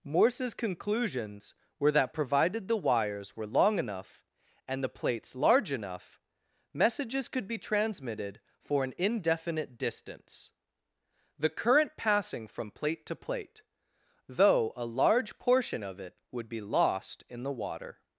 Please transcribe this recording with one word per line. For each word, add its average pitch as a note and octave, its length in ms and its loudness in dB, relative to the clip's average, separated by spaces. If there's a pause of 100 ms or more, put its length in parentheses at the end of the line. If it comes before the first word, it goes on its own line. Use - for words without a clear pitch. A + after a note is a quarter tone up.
Morse's A3 520 2
conclusions E3+ 960 -2 (240)
were D3 140 4
that C3+ 220 2
provided D#3+ 540 0
the A3 100 2
wires A2 580 0
were A2 100 -4
long E3 320 4
enough G#2 460 -6 (440)
and C3+ 160 -2
the B2+ 60 -2
plates - 460 -4
large F3+ 360 4
enough G2+ 480 -6 (540)
messages A#3 540 0
could A3 200 -4
be A3 120 -6
transmitted B2+ 840 -4 (160)
for C#3+ 260 0
an C3 140 -4
indefinite E3 800 -2
distance; - 760 -6 (840)
the D3+ 140 0
current C#4 460 2
passing G3 500 -2
from G#2+ 240 -8
plate D#3+ 340 -4
to E3+ 100 -4
plate, - 460 -8 (680)
though C3 480 4
a A#2+ 100 -4
large D#3 540 2
portion B3 460 2
of F#2+ 160 -8
it F2+ 180 -10 (140)
would A#2 160 -4
be A2 140 -6
lost A2 680 0
in A#2+ 160 -10
the C#3 80 -4
water. F2+ 480 -6 (180)